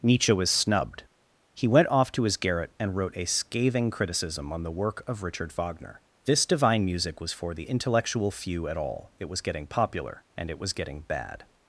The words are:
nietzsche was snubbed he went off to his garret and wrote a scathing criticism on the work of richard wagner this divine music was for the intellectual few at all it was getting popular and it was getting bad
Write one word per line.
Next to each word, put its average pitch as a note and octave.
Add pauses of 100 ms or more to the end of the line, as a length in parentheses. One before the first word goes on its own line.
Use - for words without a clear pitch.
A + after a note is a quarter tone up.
nietzsche A#2+
was F#2
snubbed - (500)
he -
went C#3
off C3
to B2+
his G#2
garret E2+
and G2
wrote F#2
a F2+
scathing A#2+
criticism D#2+
on E2
the E2
work G2+
of G#2
richard F2
wagner F2 (240)
this -
divine A2+
music F2
was E2+
for E2+
the E2
intellectual A#2
few E2+
at D#2+
all B1
it F2
was F2
getting D#2
popular F#2 (140)
and E2
it D#2+
was F#2+
getting D2
bad A#1+ (240)